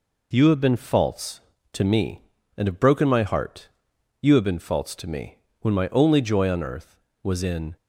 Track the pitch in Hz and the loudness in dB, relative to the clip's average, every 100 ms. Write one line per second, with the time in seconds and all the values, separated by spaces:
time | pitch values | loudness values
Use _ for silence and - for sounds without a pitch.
0 | _ _ _ 120 156 147 131 120 - 113 | _ _ _ 4 4 4 2 0 0 0
1 | 71 - - - _ _ _ - 98 110 | 0 -4 -14 -14 _ _ _ -2 0 2
2 | 71 - _ _ _ - 101 87 131 147 | -2 -8 _ _ _ -6 -6 2 2 2
3 | 143 123 104 82 - - - _ _ _ | 2 0 0 -4 -6 -12 -20 _ _ _
4 | _ _ 139 143 101 87 - 76 - - | _ _ 2 4 2 -6 -4 -4 -4 -12
5 | 87 76 52 _ _ _ 113 98 92 127 | -10 -10 -10 _ _ _ -2 -2 0 2
6 | 156 151 110 104 95 90 67 67 - _ | 4 2 2 0 0 -2 -6 -10 -16 _
7 | _ _ 98 90 92 85 80 82 | _ _ -6 -4 -4 -6 -8 -12